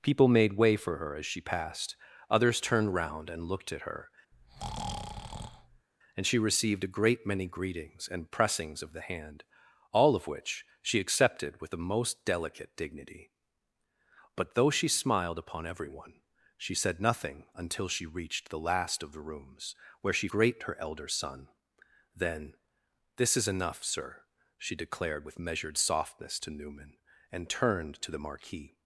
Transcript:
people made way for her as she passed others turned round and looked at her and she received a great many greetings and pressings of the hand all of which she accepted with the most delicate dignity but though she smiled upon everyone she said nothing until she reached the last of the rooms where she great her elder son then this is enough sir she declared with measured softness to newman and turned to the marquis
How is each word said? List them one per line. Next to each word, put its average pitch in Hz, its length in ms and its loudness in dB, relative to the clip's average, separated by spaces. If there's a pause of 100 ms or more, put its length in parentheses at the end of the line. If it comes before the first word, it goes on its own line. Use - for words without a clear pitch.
people 139 260 8
made 113 260 8
way 107 220 8
for 87 220 -4
her 76 180 -4
as 76 100 -8
she - 160 -6
passed - 540 -6 (340)
others 113 300 6
turned 107 340 2
round 80 360 -2
and 82 180 -8
looked 95 240 -4
at 76 120 -8
her - 260 -10 (2000)
and 95 80 -4
she 123 140 4
received 104 440 2
a 95 100 -4
great 113 340 2
many 98 200 0
greetings 87 600 -6
and 87 220 -8
pressings 80 500 0
of 78 120 -10
the 85 100 -10
hand 78 420 -10 (480)
all 131 220 8
of 92 120 -2
which - 380 -8 (160)
she - 180 0
accepted - 600 2
with - 120 -8
the 85 60 -6
most 98 480 -2
delicate 85 520 -2
dignity 71 540 -12 (1040)
but - 180 -4
though 131 160 6
she - 180 0
smiled 87 500 2
upon 82 280 -8
everyone 76 540 -10 (360)
she - 180 -6
said 90 260 0
nothing 85 460 0 (100)
until 87 320 -4
she - 180 -4
reached 80 420 -8
the 80 100 -6
last 87 440 -2
of 76 80 -12
the 76 100 -14
rooms 73 540 -12 (260)
where 98 120 2
she - 160 0
great 117 340 4
her - 180 -8
elder 76 280 -8
son 67 400 -6 (640)
then 80 400 -4 (640)
this 123 200 2
is 107 100 2
enough 92 380 -2
sir - 400 -8 (320)
she - 180 -6
declared 78 500 -4
with - 140 -14
measured 82 380 -6
softness - 640 -2
to - 100 -8
newman 73 460 -12 (340)
and 90 200 -8
turned 87 500 2
to - 100 -8
the 78 80 -6
marquis 73 540 -10 (120)